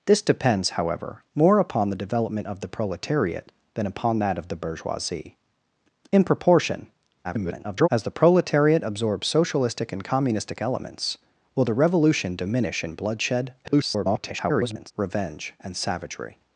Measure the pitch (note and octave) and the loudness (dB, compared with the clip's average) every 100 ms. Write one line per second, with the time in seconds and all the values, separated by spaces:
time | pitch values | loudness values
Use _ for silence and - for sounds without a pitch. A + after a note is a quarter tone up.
0 | - G3+ - - C3+ G2+ F#2 - E2+ E2 | 4 4 4 2 2 2 -2 -2 -2 -4
1 | - - _ D3 E3 G#3 - A#2 G2+ F#2+ | -6 -12 _ 2 4 4 2 0 0 -2
2 | G2 A#2+ A2 G#2+ G2+ G2 F#2+ - G#2 F2 | -2 -2 -2 -4 -6 -8 -8 -4 -4 -4
3 | - D3 F#2+ E2 - _ _ - G#2 - | -2 0 0 -2 -12 _ _ -6 -4 -2
4 | A#2 A2+ G2+ F2+ F2+ E2+ E2 D#2+ - - | 0 2 0 -2 -6 -6 -6 -6 -6 -6
5 | - E2 - _ _ _ _ _ _ _ | -6 -8 -10 _ _ _ _ _ _ _
6 | _ G3 F3+ D3+ - E3+ - D#2+ - _ | _ 4 4 2 6 4 4 -6 -10 _
7 | _ _ F#2 F2 F2+ - G#2 G2 D#3+ A#2 | _ _ -6 -4 -4 -6 -10 0 2 2
8 | - - E3 F3+ - D3+ D3+ D#3+ G#2+ G#2 | -2 4 6 6 4 2 4 2 0 -2
9 | A2+ F#2+ - D#3 E3+ D3 A#2+ - A2+ G2 | -2 -2 0 0 2 0 -2 -2 -6 -6
10 | - C3+ C3+ G#2+ - E2+ A2 B2+ - - | -2 0 2 0 -4 -6 -4 -4 -6 -8
11 | - - _ _ _ - A#2+ A2 E3 F3+ | -8 -8 _ _ _ 0 0 4 2 4
12 | D#3 D3 G2 F2+ F#2 A#2+ G2 - E2 D#2+ | 4 2 -2 -4 -2 0 -2 -4 -8 -4
13 | G2+ A2+ - B2 C3 - - D3 - G#2 | -4 -4 -2 -2 -4 -10 0 0 0 -2
14 | F#2 G#2+ - - F#2 C#3 A#2+ G#2+ - - | 0 -2 -4 -4 0 0 0 -6 -12 -6
15 | F#2+ G#2+ F2+ D#2 - _ - F2+ - F2 | -4 -2 -4 -8 -14 _ -12 -6 -4 -4
16 | E2+ - A1+ - _ | -6 -12 -12 -16 _